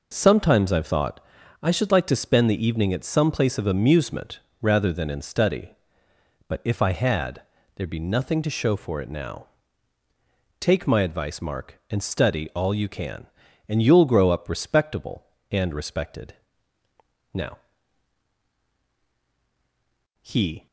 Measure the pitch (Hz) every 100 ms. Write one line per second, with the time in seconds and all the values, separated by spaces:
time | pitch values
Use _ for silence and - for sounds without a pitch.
0 | _ - 190 214 165 113 95 87 78 78
1 | 69 - _ _ - _ 160 175 202 190
2 | - 135 - 120 117 104 113 113 101 90
3 | - - 156 - 131 - 101 92 117 170
4 | - - - - _ _ 107 107 98 82
5 | 78 71 - - 107 65 - _ _ _
6 | _ _ _ _ _ - - 117 98 85
7 | 127 98 64 67 _ _ _ - 90 82
8 | 85 113 131 160 151 - 117 101 - 78
9 | 58 76 64 50 - _ _ _ _ _
10 | _ _ _ _ _ _ - 185 - 113
11 | 92 82 73 - 80 67 - - _ 104
12 | - - 117 80 78 87 95 104 104 -
13 | 73 50 - _ _ _ - 110 113 175
14 | 147 113 92 87 - 85 - 156 - 90
15 | - 50 _ _ _ 101 92 73 - -
16 | 76 - 58 - _ _ _ _ _ _
17 | _ _ _ 95 71 - _ _ _ _
18 | _ _ _ _ _ _ _ _ _ _
19 | _ _ _ _ _ _ _ _ _ _
20 | _ _ - 123 90 78 _